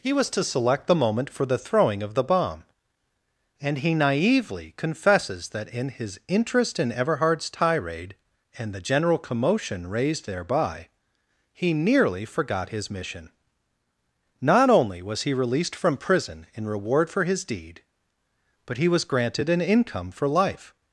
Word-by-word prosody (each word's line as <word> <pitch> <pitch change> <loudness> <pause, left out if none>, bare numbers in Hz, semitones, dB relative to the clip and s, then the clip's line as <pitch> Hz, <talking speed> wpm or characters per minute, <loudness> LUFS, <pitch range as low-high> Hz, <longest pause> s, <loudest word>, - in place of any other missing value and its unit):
He 265 +2 -1
was 270 -4 +1
to 195 - 0
select 135 -2 0
the 180 - +6
moment 120 -2 0
for 140 - -3
the 130 -2 0
throwing 195 - +2
of 105 +1 -8
the 130 - +2
bomb, 170 - 0 1.0
and 145 +1 -2
he 165 +5 0
naively 145 - +2
confesses 160 - +1
that 105 0 -8
in 125 +3 -5
his 110 -6 -10
interest 235 +5 +1
in 120 - 0
Everhard's 160 +6 0
tirade 100 - -2 0.4
and 110 -3 -8
the 100 - -10
general 145 - +2
commotion 125 - -2
raised 130 - -2
thereby, 90 -4 -3 0.7
he 175 -2 -1
nearly 160 - +2
forgot 95 -3 -4
his 105 -1 -7
mission. 90 -4 -10 1.1
Not 230 - +6
only 115 - +4
was 105 +2 -4
he 145 - -1
released 130 +6 -1
from 175 -7 +1
prison 85 - -1
in 110 -2 -8
reward 120 +11 0
for 195 +1 0
his 190 +1 -1
deed, 85 - -10 0.8
but 125 - -7
he 170 - +2
was 175 -1 +3
granted 125 0 -1
an 175 +1 +3
income 170 - +1
for 145 +8 -2
life. 185 +7 0
140 Hz, 155 wpm, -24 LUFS, 105-175 Hz, 1.1 s, the